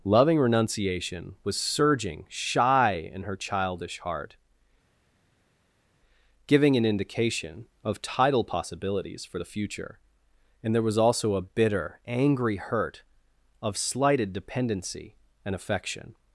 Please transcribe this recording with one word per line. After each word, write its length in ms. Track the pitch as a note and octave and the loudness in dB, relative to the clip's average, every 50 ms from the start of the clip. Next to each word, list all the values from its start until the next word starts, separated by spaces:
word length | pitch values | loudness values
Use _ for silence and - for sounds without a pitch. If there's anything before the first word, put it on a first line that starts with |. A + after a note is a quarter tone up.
| _ | _
Loving 360 | G2 G2+ A#2 C3 D#3+ E3 D3+ | 6 6 6 6 6 6 4
renunciation 960 | C3+ A#2+ A#2 A2+ A2 G#2+ - A2 G2+ F#2+ F2+ F2+ - - - F2 F2+ F#2 F#2+ _ _ | 4 4 4 4 2 0 -2 -2 -2 -2 -2 -4 -6 -8 -10 -10 -12 -14 -16 _ _
was 180 | G#2 G2 - | -6 -4 -4
surging 640 | - - - - D3 D3+ D3 B2 G#2+ F#2 D2+ - F#2 | -4 -4 0 2 2 2 2 2 -2 -8 -8 -10 -16
shy 840 | _ - - - - - C3+ A#2+ B2+ C3+ C3+ B2 G#2+ F#2+ E2 D#2+ F#2+ - | _ -10 -8 -6 -2 0 2 4 4 6 4 4 4 2 -2 -6 -10 -12
in 100 | F#2+ F2+ | -10 -8
her 120 | F2+ G2 | -8 -8
childish 640 | - - - G2+ G2 F#2+ F#2 F#2 E2+ F2 E2 - - | -8 -8 -6 -2 -2 -2 -2 -4 -8 -10 -12 -12 -10
heart, 360 | - F2+ E2 D2+ C#2+ - - _ _ _ _ _ _ _ _ _ _ _ _ _ _ _ _ _ _ _ _ _ _ _ _ _ _ _ _ _ _ _ _ _ _ _ _ _ _ _ _ _ _ | -8 -8 -6 -6 -8 -12 -18 _ _ _ _ _ _ _ _ _ _ _ _ _ _ _ _ _ _ _ _ _ _ _ _ _ _ _ _ _ _ _ _ _ _ _ _ _ _ _ _ _ _
giving 280 | - C#3 C#3+ D3 D3 C3+ | 4 6 6 6 6 6
an 80 | B2 A2+ | 6 4
indication 840 | A2 G#2 G2 F#2+ - - - A#2 A#2 - - - D#2+ D#2+ F2+ A#2 _ _ _ | 2 2 0 -2 -4 -2 0 0 0 0 -4 -8 -10 -12 -14 -18 _ _ _
of 200 | _ G#2+ G2 - | _ -4 -4 -4
tidal 420 | - - - - B2+ C#3+ C#3 A#2+ G2+ | -8 -6 0 2 2 4 4 2 0
possibilities 800 | - - G2+ - - F2 E2+ F#2+ G2 G2+ F#2+ E2+ E2+ F2+ - - | 0 -4 -4 -4 -6 -10 -6 -4 -4 -2 -2 -4 -6 -12 -14 -16
for 160 | - - | -10 -10
the 80 | - F2 | -10 -10
future, 540 | - - G#2 G#2 G2+ - - - - - _ _ _ _ _ _ _ _ _ _ _ _ _ | -8 -6 -6 -6 -6 -6 -10 -12 -12 -14 _ _ _ _ _ _ _ _ _ _ _ _ _
and 120 | - A2+ A2+ | -2 0 0
there 60 | A#2 | 2
was 160 | A2+ A2+ G#2 | 2 2 4
also 380 | A2 A2 A#2+ A#2+ - - A2 G2 | 6 4 4 4 4 0 0 0
a 80 | F#2+ | 0
bitter, 560 | F2+ - _ A#2 A2+ A2 G#2 F#2 D2+ D#2+ - - _ | -2 -4 _ 2 2 2 2 -2 -4 -6 -12 -14 _
angry 500 | - A#2+ B2 C3+ C#3+ C#3+ B2+ B2 A2+ G#2 | -6 -2 2 4 4 4 4 2 0 -2
hurt 460 | F2+ - - B2 A2 F2+ D2 - - _ _ _ _ _ _ _ _ _ _ _ _ | -2 -4 -4 -2 -2 -2 -4 -6 -14 _ _ _ _ _ _ _ _ _ _ _ _
of 160 | A#2 A2 G2+ | -6 -6 -4
slighted 560 | - - - - B2 C#3 C#3+ C#3+ C3 G#2+ G2 | -4 -6 -6 -2 0 2 2 2 2 0 -2
dependency 840 | F#2 F#2+ - - - B2 B2+ A2+ G#2 F#2 - - - D#2+ D#2 - _ _ _ _ _ _ _ | -4 -10 -10 -6 -4 -4 -2 -2 -2 -4 -4 -8 -12 -12 -14 -16 _ _ _ _ _ _ _
and 100 | G#2 G2 | -6 -6
affection. 600 | - - - G#2 F#2 - - - - - - - _ _ _ | -6 -4 -4 -4 -4 -4 -8 -12 -10 -12 -18 -20 _ _ _